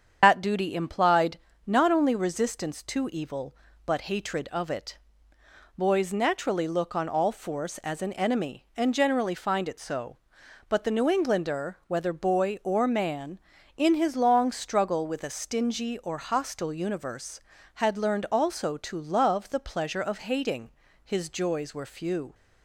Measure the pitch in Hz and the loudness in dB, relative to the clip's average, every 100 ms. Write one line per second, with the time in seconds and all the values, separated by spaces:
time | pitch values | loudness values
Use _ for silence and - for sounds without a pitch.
0 | _ _ 196 190 196 208 185 170 165 - | _ _ 6 6 0 0 -2 -2 -4 2
1 | 180 170 165 - _ _ - 226 339 330 | 6 6 4 -2 _ _ 0 4 4 4
2 | 285 226 185 170 233 - 160 147 - 269 | 4 2 -2 0 -4 -2 -8 -8 -6 -4
3 | 269 160 151 139 131 - - - - 151 | -4 -6 -6 -6 -8 -14 -20 -12 -2 -2
4 | - 196 - 160 135 170 165 117 - - | -2 -6 -4 -6 -4 -6 -4 -6 -8 -18
5 | _ _ _ _ - - - - 185 196 | _ _ _ _ -20 -20 -20 -2 2 2
6 | 185 202 254 381 - 185 160 170 170 180 | 2 2 0 2 0 0 2 0 0 -2
7 | 160 156 185 214 - 147 170 - 156 156 | -2 0 0 -2 -6 -4 -6 -6 -8 -4
8 | 190 180 202 247 151 120 _ - 247 247 | -6 -2 0 0 -2 -8 _ -2 0 2
9 | 277 262 208 180 - 190 175 - - 139 | 2 2 0 -2 -2 0 -2 -8 -6 -6
10 | 120 - _ _ - - _ 214 226 220 | -6 -14 _ _ -20 -20 _ 0 2 2
11 | 262 381 277 196 160 139 147 185 _ 175 | 4 2 2 2 0 -2 -4 -10 _ -2
12 | 175 165 190 185 190 208 190 196 247 226 | -2 0 2 4 2 -2 -2 2 2 2
13 | 180 143 139 185 _ - - - 311 311 | 0 -4 -8 -14 _ -20 -20 0 4 4
14 | 330 254 240 240 254 - - 214 190 165 | 2 2 4 6 4 -2 0 2 2 0
15 | 156 160 147 - - 233 233 226 233 240 | -2 -6 -6 -10 -4 -2 0 -2 -6 -6
16 | 175 156 - 247 269 - 160 156 190 190 | -6 -8 -2 -2 -2 -6 -6 -4 -4 -4
17 | 135 123 - - _ - - - 220 202 | -6 -8 -12 -16 _ -20 -20 -2 0 2
18 | 214 208 202 226 330 - 165 151 - 170 | 0 0 0 2 2 0 -4 -4 -8 -8
19 | 151 196 254 190 - 277 - 175 156 180 | -2 2 4 2 -2 -6 -4 -4 -2 -2
20 | 190 175 196 262 254 131 113 _ _ _ | -4 -6 -4 -2 -2 -4 -8 _ _ _
21 | - 190 165 - 180 160 147 147 139 - | -6 -4 -4 -4 -2 -2 -4 -10 -12 -8
22 | 165 180 139 - _ _ | -4 -4 -4 -14 _ _